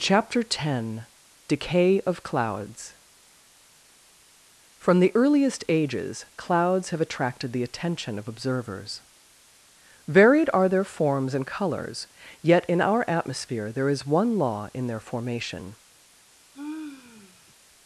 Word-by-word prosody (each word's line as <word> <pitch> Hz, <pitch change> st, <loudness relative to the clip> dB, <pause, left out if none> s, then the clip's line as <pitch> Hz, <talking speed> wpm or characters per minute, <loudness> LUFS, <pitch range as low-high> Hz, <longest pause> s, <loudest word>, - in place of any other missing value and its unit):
CHAPTER 220 Hz, +5 st, +3 dB
ten 120 Hz, -, -3 dB, 0.4 s
DECAY 180 Hz, +5 st, +3 dB
OF 180 Hz, -2 st, -2 dB
CLOUDS 105 Hz, -1 st, -5 dB, 1.8 s
From 180 Hz, 0 st, +4 dB
the 185 Hz, +1 st, +5 dB
earliest 275 Hz, +2 st, +3 dB
ages 155 Hz, -6 st, -1 dB
clouds 180 Hz, +1 st, +1 dB
have 165 Hz, -1 st, -4 dB
attracted 130 Hz, -4 st, -4 dB
the 125 Hz, -1 st, -3 dB
attention 125 Hz, -, -6 dB
of 105 Hz, -, -11 dB
observers. 115 Hz, -4 st, -7 dB, 1.1 s
Varied 240 Hz, -, +8 dB
are 190 Hz, 0 st, +4 dB
their 190 Hz, +1 st, +2 dB
forms 140 Hz, -6 st, -1 dB
and 135 Hz, -1 st, -2 dB
colours, -, -, -5 dB, 0.3 s
yet 170 Hz, +2 st, +5 dB
in 175 Hz, +1 st, +2 dB
our 220 Hz, +5 st, +3 dB
atmosphere 130 Hz, -8 st, -4 dB
there 135 Hz, +1 st, -1 dB
is 135 Hz, -1 st, -2 dB
one 195 Hz, +10 st, +2 dB
law 105 Hz, -, -2 dB
in 125 Hz, -1 st, -5 dB
their 110 Hz, -2 st, -7 dB
formation. 115 Hz, -4 st, -7 dB
145 Hz, 110 wpm, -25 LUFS, 120-185 Hz, 1.8 s, Varied